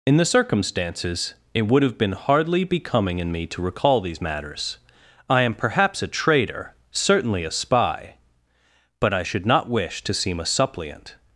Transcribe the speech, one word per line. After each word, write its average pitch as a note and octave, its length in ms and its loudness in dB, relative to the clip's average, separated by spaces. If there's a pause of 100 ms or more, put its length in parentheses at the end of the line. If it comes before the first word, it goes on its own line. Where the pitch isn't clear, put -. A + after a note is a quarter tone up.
In C#3 100 6
the E3+ 80 4
circumstances F2+ 1120 0 (200)
it A2 120 2
would C3+ 160 6
have B2 160 0
been G2 140 2
hardly D#3+ 500 2
becoming A2 560 0
in E2+ 140 -2
me E2+ 140 -4
to - 160 -8
recall A#2+ 380 2
these F2 220 -8
matters. D2 560 -8 (540)
I B2+ 100 4
am A#2 140 0
perhaps - 480 0
a F#2 60 -6
traitor, B2 640 0 (160)
certainly A2+ 540 0
a D#2+ 60 -6
spy; - 640 0 (840)
but G2+ 140 2
I F#2 80 0
should F2+ 240 -4
not A#2+ 240 2
wish G#2+ 340 -4
to G#2 80 -4
seem F2+ 260 -4
a D#2+ 60 -6
suppliant." - 720 -4 (180)